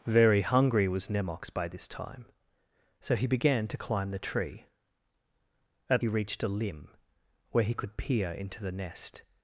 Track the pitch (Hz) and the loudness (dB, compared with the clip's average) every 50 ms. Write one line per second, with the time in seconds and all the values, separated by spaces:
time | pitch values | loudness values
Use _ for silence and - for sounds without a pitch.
0 | _ 117 110 117 117 110 104 101 90 - 120 127 135 135 117 107 98 95 92 95 | _ 4 6 8 8 8 8 6 4 4 4 4 4 6 4 4 2 2 0 -2
1 | - - 104 101 95 92 82 85 - - _ 92 87 87 87 90 - - - - | -2 -2 -2 -2 -2 -2 -4 -8 -10 -8 _ -4 -4 -4 -4 -6 -6 -6 -6 -8
2 | - - - - 120 - _ _ _ _ _ _ _ _ _ _ _ _ _ _ | -8 -10 -10 -14 -16 -20 _ _ _ _ _ _ _ _ _ _ _ _ _ _
3 | - - 139 98 117 117 131 123 - 147 135 117 107 110 - - - - 113 101 | -2 -2 0 0 2 0 0 2 4 2 2 2 0 -2 -6 -8 -2 -2 0 0
4 | 98 98 98 - - - - 120 90 73 67 - - _ _ _ _ _ _ _ | 0 -2 -4 -6 -6 -4 -4 -2 -4 -4 -8 -14 -20 _ _ _ _ _ _ _
5 | _ _ _ _ _ _ _ _ _ _ _ _ _ _ _ _ _ _ 131 117 | _ _ _ _ _ _ _ _ _ _ _ _ _ _ _ _ _ _ 0 2
6 | 120 110 104 110 104 - - - - 101 101 104 113 101 80 76 76 - _ _ | 2 0 0 0 -2 -2 -4 -4 -4 -4 -2 -2 -4 -6 -6 -10 -16 -18 _ _
7 | _ _ _ _ _ _ _ _ _ _ - 120 110 101 120 - - 101 _ - | _ _ _ _ _ _ _ _ _ _ 0 2 2 2 -2 -4 -6 -8 _ -8
8 | - - 131 110 95 87 85 - 98 95 - - 104 95 90 95 95 85 - - | -4 -2 0 0 0 -2 -4 -6 -8 -10 -8 -6 -6 -6 -4 -6 -8 -6 -8 -8
9 | - - - - - _ _ _ | -8 -8 -10 -12 -20 _ _ _